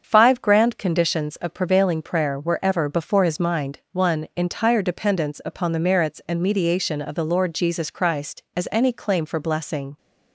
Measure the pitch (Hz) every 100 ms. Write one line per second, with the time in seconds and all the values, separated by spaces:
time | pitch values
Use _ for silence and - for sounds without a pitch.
0 | _ 214 233 254 - 208 233 - 180 165
1 | 165 165 151 - 170 - 175 190 196 160
2 | - 170 147 139 147 170 190 185 147 160
3 | - 202 175 156 175 170 139 139 _ 180
4 | 185 156 156 - 175 - 226 240 185 -
5 | 208 190 151 - 190 - 170 165 175 185
6 | 156 - - 170 185 202 170 180 - 147
7 | 139 151 160 175 185 - 170 170 160 -
8 | 180 151 151 - _ - 175 220 254 240
9 | - 185 156 160 160 156 - 147 139 143
10 | _ _ _